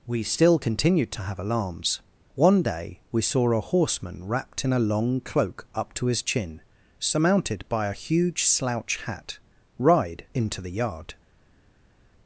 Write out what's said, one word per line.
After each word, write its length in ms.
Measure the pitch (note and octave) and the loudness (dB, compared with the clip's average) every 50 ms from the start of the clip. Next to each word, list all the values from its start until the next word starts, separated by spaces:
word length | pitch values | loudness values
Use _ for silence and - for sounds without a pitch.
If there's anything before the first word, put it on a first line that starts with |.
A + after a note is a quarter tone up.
| _ | _
We 180 | A#2 A#2+ A#2 G#2+ | -4 -4 -2 -2
still 340 | - - - D#3+ F3 E3+ | -4 2 4 6 6 6
continued 540 | D3+ - A#2 A2 - - E3 F#3+ E3+ A#2 - | 4 2 0 0 2 4 4 4 4 2 0
to 100 | - - | -4 -8
have 160 | F#2+ G#2 G2 | -6 -6 -6
alarms. 640 | F2+ F#2 G#2 A#2 A#2 G#2 F#2 E2+ E2+ E2 - - - _ _ _ _ _ _ _ | -4 -4 -2 -2 -2 -2 -4 -6 -6 -4 -4 -6 -6 _ _ _ _ _ _ _
One 300 | C3 C#3+ F#3 G3+ F#3+ D3 | 4 6 6 6 6 4
day 380 | A2+ E2 E2 F2 F#2+ F2+ - _ _ | 0 -2 -4 -6 -10 -12 -16 _ _
we 100 | - A2+ | -2 0
saw 340 | G#2+ - - C3 B2 A#2+ A#2 | 0 2 2 2 4 4 2
a 60 | A2 | 0
horseman 640 | G2+ - - F3+ E3 B2+ - - - F#2 F2 E2+ F2+ | 0 2 2 2 2 2 0 -6 -6 -10 -10 -10 -6
wrapped 400 | G2 A2+ C3 - _ - - - | -4 -4 -4 -4 _ -8 -4 -2
in 80 | C3 C3 | 0 2
a 60 | B2 | 2
long 420 | A2+ G#2 G#2+ G#2+ A2+ B2 B2+ C3 | 2 2 2 2 0 0 -2 -2
cloak 460 | - - - D3+ A2+ F#2 - - - _ - | -4 0 0 0 0 0 -4 -12 -20 _ -6
up 180 | A2 G#2+ - - | -6 -6 -6 -6
to 120 | - B2 | -4 -2
his 160 | B2 B2 - - | -2 -2 -2 -4
chin, 400 | - - B2+ G2 E2 D#2 D#2 - _ _ _ _ _ _ | -2 -4 -2 -4 -6 -10 -14 -18 _ _ _ _ _ _
surmounted 720 | _ - - - D#3 D#3 F3 G3 G3 - - A2 F#2+ - _ | _ -6 -2 0 2 4 4 4 2 0 -2 -6 -6 -4 _
by 160 | A#2 A2 G#2+ | -2 -2 -2
a 160 | G2+ G2 - | -2 -4 -8
huge 440 | - - D#3+ E3+ F3 F3+ E3 - - | -4 0 0 2 2 0 0 0 0
slouch 580 | - - - C#3 B2 A#2+ A#2 - - - - - | 0 0 0 0 -2 -4 -4 -4 -6 -6 -6 -6
hat, 340 | - G2 - - - - - _ _ _ _ _ _ _ | -10 -10 -10 -12 -16 -16 -16 _ _ _ _ _ _ _
ride 480 | - B2 D3+ F3 D#3+ G2+ F2 E2 - - _ _ | 0 4 4 4 4 2 -2 -8 -12 -16 _ _
into 260 | C3 A2+ G#2 - - | -2 -2 -2 -4 -6
the 120 | F2+ F2+ | -8 -8
yard. 440 | F2 G#2 A#2+ A2+ E2+ D#2 D#2 - - _ _ _ _ _ _ _ _ _ _ _ _ _ _ _ _ _ _ _ _ _ _ | -4 -4 -4 -4 -4 -8 -14 -16 -16 _ _ _ _ _ _ _ _ _ _ _ _ _ _ _ _ _ _ _ _ _ _